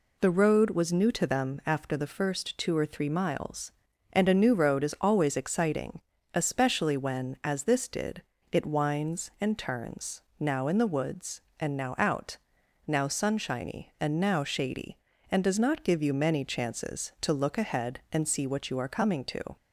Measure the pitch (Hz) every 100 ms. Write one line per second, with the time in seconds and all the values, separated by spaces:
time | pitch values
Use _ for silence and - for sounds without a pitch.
0 | _ _ 190 175 208 214 220 170 170 175
1 | 214 - 151 135 131 139 - 156 - 147
2 | 143 - 190 180 - - - 160 151 -
3 | 147 165 185 139 - - - _ _ _
4 | _ 190 190 190 226 214 147 139 147 -
5 | 196 214 147 139 - - 165 - - -
6 | _ _ _ 175 - - 254 - 160 139
7 | 135 131 127 135 147 143 - 254 - -
8 | 67 - _ _ _ 175 - 147 147 147
9 | 151 170 - _ 208 214 - 123 110 -
10 | - - _ _ - 131 135 202 233 147
11 | 135 185 - - _ _ 156 139 127 -
12 | 196 131 - - _ _ _ _ - 147
13 | 139 - 208 214 - 123 90 - - _
14 | 151 156 196 175 143 - 131 - - -
15 | _ _ _ 190 190 196 240 311 - 170
16 | 147 139 156 156 131 - 117 - - -
17 | - _ - 143 143 - 214 131 120 131
18 | _ 160 156 - 135 139 - 127 131 -
19 | 214 156 120 - - - _